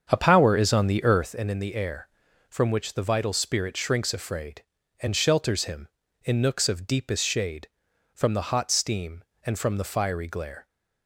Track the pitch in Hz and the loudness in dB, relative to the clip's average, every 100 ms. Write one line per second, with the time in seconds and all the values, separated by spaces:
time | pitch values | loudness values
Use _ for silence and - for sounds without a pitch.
0 | _ - - 185 123 101 104 110 98 104 | _ 2 6 8 8 6 4 4 4 2
1 | 123 98 82 120 104 98 98 107 92 71 | 4 2 0 -6 -4 -4 -6 -6 -6 -8
2 | - _ _ _ _ - 120 110 - - | -16 _ _ _ _ -2 0 0 -4 -4
3 | 98 110 110 92 - 113 92 - - 123 | 0 0 0 -2 -2 -2 -2 -6 -2 0
4 | - 95 - 85 76 - _ _ _ _ | 0 -6 -6 -8 -8 -14 _ _ _ _
5 | 110 98 - 156 - 98 - 76 73 _ | -4 0 2 2 2 -2 -4 -8 -14 _
6 | _ _ - 120 131 - - 90 92 135 | _ _ -2 2 0 0 -2 -2 -2 -4
7 | - 101 - 120 95 78 - _ _ _ | -2 -4 -2 -2 -4 -6 -16 _ _ _
8 | _ - 120 104 - 123 - - - 104 | _ -2 0 0 -2 -4 0 -2 0 -4
9 | 82 85 _ _ - 110 117 101 95 113 | -4 -12 _ _ -6 -2 0 0 -2 0
10 | 98 87 82 90 76 71 _ _ _ _ | 0 -2 -6 -6 -8 -12 _ _ _ _